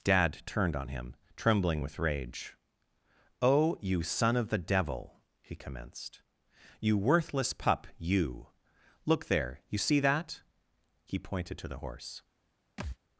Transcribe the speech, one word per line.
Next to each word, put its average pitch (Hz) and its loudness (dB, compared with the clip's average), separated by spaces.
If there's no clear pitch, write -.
Dad 90 2
turned 90 0
on 67 -4
him, 62 -8
trembling 90 2
with 71 -6
rage. 73 -4
"Oh, 147 4
YOU 92 2
son 117 2
of 117 0
the 110 0
Devil!" 80 -2
he - -10
commenced. - -12
"YOU 107 4
worthless 135 2
pup, - 0
you! 82 0
Look 156 2
there! 67 0
you 104 -4
see 143 0
that?" 139 -2
(He - -4
pointed 90 -4
to - -10
the 65 -8
horse.) 62 -12